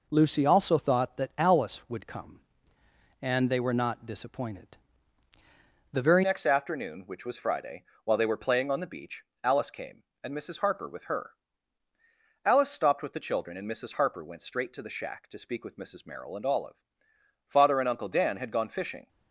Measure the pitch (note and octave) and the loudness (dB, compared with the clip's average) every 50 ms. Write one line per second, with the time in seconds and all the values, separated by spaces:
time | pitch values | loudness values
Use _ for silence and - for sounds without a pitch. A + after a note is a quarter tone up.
0 | _ _ D3+ D3+ D#3 D3+ - D3+ C#3 C#3+ E3+ G3 - - E3+ C#3+ - - B2+ B2 | _ _ 4 4 4 4 4 2 4 6 6 4 6 4 2 2 4 2 2 2
1 | B2+ - _ - C3+ - _ - D#3+ F3+ F#3 D3+ A2+ G2+ - - - _ A#2+ A2 | 0 -2 _ -8 -8 -6 _ 0 4 6 6 4 4 0 -8 -14 -10 _ -10 -10
2 | - - - G2 G2+ G2 - - _ _ _ _ _ _ _ _ _ _ _ _ | -8 -10 -14 -14 -14 -14 -20 -20 _ _ _ _ _ _ _ _ _ _ _ _
3 | _ _ _ _ - C3 B2+ B2+ B2+ B2 C3 B2+ A#2+ B2+ A#2+ B2 B2 A#2+ A2+ - | _ _ _ _ -4 -2 0 2 2 2 2 0 0 0 0 2 0 0 -2 -4
4 | A#2 A2+ G#2+ - - A#2+ - - B2+ A2+ G2+ F2+ - _ - _ _ _ _ _ | -8 -10 -10 -10 -10 -10 -8 -8 -8 -8 -8 -12 -16 _ -20 _ _ _ _ _
5 | _ _ _ _ _ _ - _ _ _ _ _ _ _ _ _ _ _ - C#3 | _ _ _ _ _ _ -20 _ _ _ _ _ _ _ _ _ _ _ -4 2
6 | A#2+ D#3 F3 F#3 F#3+ F#3+ F#3 - - D#3+ C#3 C#3+ - - E3 C#3 A2 E2+ D2+ F#2 | 4 6 6 6 6 2 0 0 2 2 2 2 2 -2 -6 -6 -6 -8 -8 -12
7 | F#2 G2 F#2 - - B2 A#2+ - - A2+ E2 C#2+ - A1+ C#2+ F2+ _ _ _ _ | -10 -10 -10 -8 -6 -8 -8 -4 -2 -2 -2 -2 -4 -10 -14 -14 _ _ _ _
8 | _ A2 A2 G#2 A2+ A2 A2 G#2 - - B2 B2 C3 C#3+ C#3 D3+ F3+ - - C#2+ | _ 2 2 4 4 2 2 0 2 2 2 2 2 0 -2 -4 -4 -8 -10 -14
9 | C#2+ - - - _ _ _ _ - B2 C#3 C#3+ A#2+ - - - E2+ B1+ G1+ G1+ | -14 -14 -16 -18 _ _ _ _ 0 2 2 2 2 -2 -8 -12 -14 -14 -14 _
10 | _ _ _ _ - B2+ C#3+ D3 - - E3 - - G3+ - - E2 C#2+ C#2+ F2 | _ _ _ _ -12 -8 -8 -8 -8 -8 -6 -2 -2 -2 -2 -4 -8 -10 -10 -12
11 | - - D#3 - - - _ _ _ _ _ _ _ _ _ _ _ _ _ _ | -8 -6 -6 -6 -6 -10 _ _ _ _ _ _ _ _ _ _ _ _ _ _
12 | _ _ _ _ _ _ _ _ _ F#3+ A#3 C#4 C#4 - - - E3 D3 C#3+ - | _ _ _ _ _ _ _ _ _ 4 4 4 4 2 -2 2 2 2 2 2
13 | - C#3+ - D#3 - - A#2+ F#2 E2 E2+ E2+ F#2+ G2+ G#2+ A2+ - - A2+ - - | -2 -8 -8 -8 -4 -2 -2 -2 -2 -4 -10 -8 -6 -6 -6 -6 -6 -8 0 0
14 | C#3+ B2+ - F2+ D#2 D#2 E2+ E2 - - - B2 C3 A#2+ - - A2 G#2+ - - | 0 0 0 -6 -12 -12 -12 -12 -14 -8 -6 -6 -6 -6 -8 -12 -12 -10 -8 -8
15 | G2+ C#2+ - - _ _ - G#2 - _ B2 A2+ - G2+ _ - F#2+ - - F2 | -8 -8 -10 -12 _ _ -16 -16 -8 _ -8 -8 -8 -12 _ -10 -12 -12 -12 -14
16 | - E2 C#2 C2 B1+ C#2+ F2+ G#2 A2 C3+ C#3 A2 D2+ - - _ _ _ _ _ | -14 -12 -12 -12 -10 -10 -10 -4 -2 0 0 0 -2 -6 -16 _ _ _ _ _
17 | _ _ _ _ _ _ _ _ _ _ - C#3+ C#3+ C#3+ C#3 C3+ C3 B2 A#2+ - | _ _ _ _ _ _ _ _ _ _ 6 6 8 8 6 2 2 0 0 -2
18 | G#2+ G2 F2+ E3 F#3 C3 G2+ F#2+ B2+ A#2 G#2+ A2+ A2 G#2+ - F#3+ F3+ - - - | -4 -2 0 2 2 2 0 -4 -8 -4 -2 -2 -2 -2 -4 -6 -6 -6 -8 -12
19 | - _ _ _ _ _ | -16 _ _ _ _ _